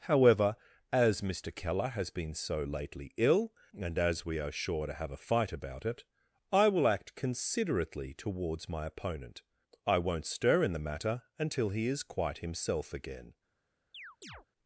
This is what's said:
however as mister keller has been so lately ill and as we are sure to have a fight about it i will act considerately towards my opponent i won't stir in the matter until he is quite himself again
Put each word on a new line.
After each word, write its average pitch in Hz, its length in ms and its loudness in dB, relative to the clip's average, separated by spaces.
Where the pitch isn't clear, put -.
however 113 500 8
as 120 300 4
mister 92 300 -4
keller 92 380 -2
has 110 200 -4
been 80 240 -6
so 78 300 -4
lately 71 540 -6
ill 180 360 2
and 87 280 -4
as 87 260 0
we 82 140 -4
are 73 120 -4
sure 78 360 -4
to 73 80 -8
have 76 160 -8
a 69 120 -14
fight 117 300 0
about 67 320 -10
it 117 200 -6
i 208 180 6
will 175 180 4
act - 260 0
considerately 98 1000 -2
towards 90 520 -4
my 80 200 -4
opponent 76 560 -8
i 95 140 4
won't 87 260 -2
stir 151 380 2
in 101 100 0
the 76 140 -4
matter 107 340 -4
until 139 320 -2
he 110 160 -2
is 139 160 -2
quite 78 380 -4
himself 85 560 -4
again 64 400 -12